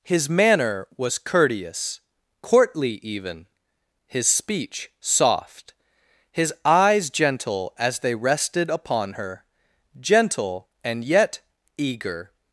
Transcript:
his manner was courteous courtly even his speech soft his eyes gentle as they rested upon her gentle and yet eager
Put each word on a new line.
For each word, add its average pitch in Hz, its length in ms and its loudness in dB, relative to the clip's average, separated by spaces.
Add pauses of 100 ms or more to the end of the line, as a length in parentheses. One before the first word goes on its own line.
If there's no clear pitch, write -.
his 160 260 0
manner 165 580 2 (100)
was 123 200 -4
courteous 113 840 -2 (400)
courtly 156 600 2
even 95 420 -8 (640)
his 123 200 -2
speech - 720 -4
soft - 760 0 (580)
his 165 220 -2 (120)
eyes 190 440 4
gentle 123 680 -2
as 120 220 -2
they 120 160 -2
rested 147 540 -2
upon 113 440 -4
her 95 340 -12 (540)
gentle 127 720 0 (140)
and 117 200 -4
yet 175 380 2 (360)
eager 107 540 -6 (220)